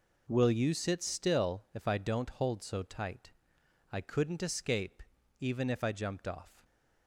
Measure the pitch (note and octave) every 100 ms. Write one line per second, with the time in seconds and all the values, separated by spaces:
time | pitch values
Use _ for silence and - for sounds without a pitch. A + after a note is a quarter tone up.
0 | _ _ - A#2 A#2+ A2+ C3+ E3 - F3
1 | - - F3+ D#3 F#2 F#2+ _ - - G#2
2 | G2 A2+ B2+ - C3 A2+ - G2 F#2 -
3 | G2+ - - _ _ _ _ _ _ G2
4 | - - D3+ F3 F3+ - - A2+ F#2 -
5 | - _ _ _ B2+ B2 B2+ A#2+ A2+ G#2
6 | G#2 G2 F#2+ E2+ - - _ _ _ _